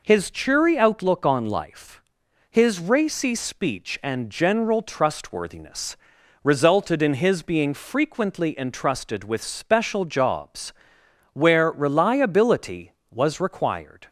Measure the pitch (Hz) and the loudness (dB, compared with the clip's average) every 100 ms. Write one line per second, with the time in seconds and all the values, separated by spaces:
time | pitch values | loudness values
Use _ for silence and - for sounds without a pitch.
0 | - 214 - - - 277 339 311 220 220 | 4 4 4 -6 0 2 2 4 2 2
1 | 185 180 151 131 110 95 73 - - - | -2 2 2 2 0 -4 -6 -18 -20 -20
2 | _ _ _ _ _ 226 233 180 170 262 | _ _ _ _ _ 2 2 0 0 2
3 | 311 - 262 233 - - 175 95 - - | 0 -2 -4 -4 -8 -4 -4 -4 -10 -8
4 | 139 127 113 - 170 220 226 226 220 - | -6 -6 -6 0 0 2 0 -2 -4 -2
5 | 151 - - 92 85 82 78 - - - | -2 -2 -10 -8 -8 -10 -14 -12 -12 -12
6 | _ _ _ _ 139 143 165 196 196 160 | _ _ _ _ 0 4 6 4 0 0
7 | 151 131 185 185 - 160 143 143 - 262 | 0 2 0 0 -2 -2 0 -4 -6 -2
8 | 302 - 202 - 165 131 127 - 147 127 | -2 -2 -4 -2 -4 -4 -8 -2 -2 -2
9 | - 104 101 110 - - - 220 214 208 | -6 -8 -4 -4 -4 -12 0 2 2 -4
10 | 175 135 127 80 73 - - _ _ _ | -4 0 0 0 -6 -16 -16 _ _ _
11 | _ _ _ - 165 165 160 135 143 147 | _ _ _ 2 4 6 2 0 0 2
12 | 185 269 254 175 233 165 - 90 85 _ | 2 2 2 2 4 2 -2 -12 -14 _
13 | _ 110 147 - 185 - 131 87 76 - | _ -2 -2 0 -6 -2 -4 -4 -10 -20
14 | - | -20